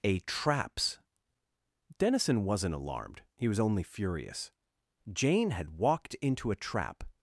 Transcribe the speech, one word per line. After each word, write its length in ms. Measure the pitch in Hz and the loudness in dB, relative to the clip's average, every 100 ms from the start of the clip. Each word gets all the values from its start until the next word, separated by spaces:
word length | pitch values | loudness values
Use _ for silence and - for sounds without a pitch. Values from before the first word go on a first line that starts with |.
A 160 | 104 95 | 2 0
traps! 800 | - - 151 143 - - - - _ _ _ _ _ _ _ _ _ - | -2 -2 0 0 -2 -2 -4 -4 _ _ _ _ _ _ _ _ _ 0
Dennison 460 | 202 262 - 120 | 2 4 4 2
wasn't 300 | 98 101 95 | 2 0 0
alarmed 480 | 76 69 62 52 - _ _ | -2 -4 -6 -8 -14 _ _
he 80 | 120 | 0
was 120 | 104 | 2
only 260 | 110 104 | 4 2
furious. 640 | 82 - 98 82 52 - - _ _ _ _ _ - | -2 -4 -4 -4 -6 -12 -14 _ _ _ _ _ -10
Jane 400 | 95 135 196 220 | 0 2 4 2
had 200 | 95 76 | -2 -4
walked 440 | 80 120 151 - | 0 2 2 -4
into 360 | - 139 131 117 | -2 0 0 0
a 60 | 101 | -2
trap. 480 | - 110 67 - - _ | -2 -4 -4 -8 -12 _